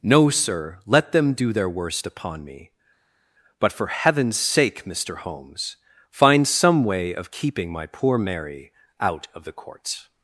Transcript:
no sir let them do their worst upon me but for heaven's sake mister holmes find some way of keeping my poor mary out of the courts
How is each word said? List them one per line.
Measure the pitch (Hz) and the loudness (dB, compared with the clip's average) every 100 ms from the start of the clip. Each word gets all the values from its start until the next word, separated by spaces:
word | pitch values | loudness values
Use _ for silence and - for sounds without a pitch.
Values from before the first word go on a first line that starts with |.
no | 101 147 147 | 6 6 6
sir | - - 87 78 87 - | 2 -2 -4 -6 -12 2
let | 139 - | 2 4
them | 165 143 | 2 2
do | 131 120 | 0 0
their | 107 92 | 0 -2
worst | 87 85 - - | -2 -6 -6 -8
upon | - 90 78 | -10 -10 -10
me | 73 67 - _ _ _ _ _ _ _ _ _ | -14 -18 -20 _ _ _ _ _ _ _ _ _
but | 104 | -2
for | - 104 | 0 -6
heaven's | - 160 147 123 107 | 2 2 2 0 -2
sake | - - 127 - | 0 2 0 -2
mister | 98 85 - 85 | -12 -8 -8 -8
holmes | 87 73 67 - - - _ _ _ | -10 -12 -14 -14 -14 -14 _ _ _
find | - 139 143 139 | 4 6 6 2
some | - 180 165 | 4 4 4
way | 113 92 87 | 2 0 -2
of | 90 90 | -6 -10
keeping | - 147 120 85 | -8 -6 -4 -6
my | 82 78 | -8 -10
poor | - 131 123 | -2 0 0
mary | 98 87 76 71 - _ _ _ | -2 -4 -8 -14 -18 _ _ _
out | 104 78 - | -2 -2 -12
of | - | -16
the | - | -16
courts | - - - - - _ _ | -16 -20 -14 -12 -12 _ _